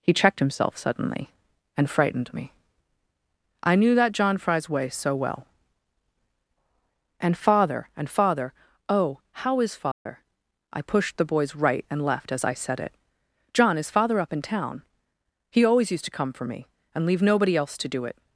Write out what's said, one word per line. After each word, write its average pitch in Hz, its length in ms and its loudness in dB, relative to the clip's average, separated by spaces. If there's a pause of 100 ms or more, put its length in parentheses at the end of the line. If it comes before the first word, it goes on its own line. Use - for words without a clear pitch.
He 175 120 2
checked - 260 4
himself - 380 0
suddenly, - 520 -6 (480)
and 143 120 0
frightened - 440 0
me. - 200 -12 (1080)
I 175 120 4
knew 226 200 4
that 240 160 4
John 196 260 2
Fry's 170 320 -2
way 135 200 -2
so - 260 -2
well. - 320 -4 (1700)
'And 175 180 0
father, 185 580 2
and 147 140 -6
father 160 440 0 (360)
oh, 180 320 0 (100)
how 262 300 -2
is 220 140 -2
father?' - 460 -8 (520)
I 151 80 -6
pushed - 360 -2
the 170 80 2
boys 151 300 -2
right 147 340 0
and 147 140 -4
left 139 280 -2
as 131 120 -4
I 127 100 -2
said 131 260 -6
it. - 160 -10 (580)
'John, 220 240 4
is 156 140 -6
father 220 280 2
up 170 140 -4
in 151 80 -4
town! 147 420 -6 (680)
He 233 120 4
always 233 280 4
used - 140 -6
to - 120 -10
come 135 160 -4
for - 120 -8
me, 127 200 -8 (300)
and 165 100 -2
leave 175 160 0
nobody 202 340 4
else 143 220 -2
to 147 120 -8
do 127 160 -4
it.' - 160 -12 (140)